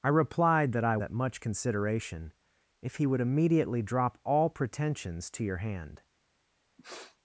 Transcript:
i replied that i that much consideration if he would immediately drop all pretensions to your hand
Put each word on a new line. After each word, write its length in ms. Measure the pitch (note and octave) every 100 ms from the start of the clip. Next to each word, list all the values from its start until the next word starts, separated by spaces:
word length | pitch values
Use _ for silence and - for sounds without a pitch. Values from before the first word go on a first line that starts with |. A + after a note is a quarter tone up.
i 60 | C#3
replied 600 | D#3 D3 - E3 D#3+ C#3+
that 120 | A#2
i 140 | A2+ A2
that 120 | G#2
much 300 | A2+ C3 -
consideration 920 | A#2 G2+ B2+ G#2 G#2 A2 - E2 D#2+ _ _ _ _ _
if 140 | A#2 -
he 100 | C#3+
would 140 | C3
immediately 640 | B2 C#3+ E3 D#3+ B2 A#2+
drop 360 | G#2 B2+ B2 -
all 240 | - D3 D#3+
pretensions 800 | - C3 - D3+ D3 G2 E2+ -
to 120 | -
your 120 | G#2+ F2+
hand 480 | G#2+ F#2+ D#2 - _ _ _ _ _ _ _ - - - - _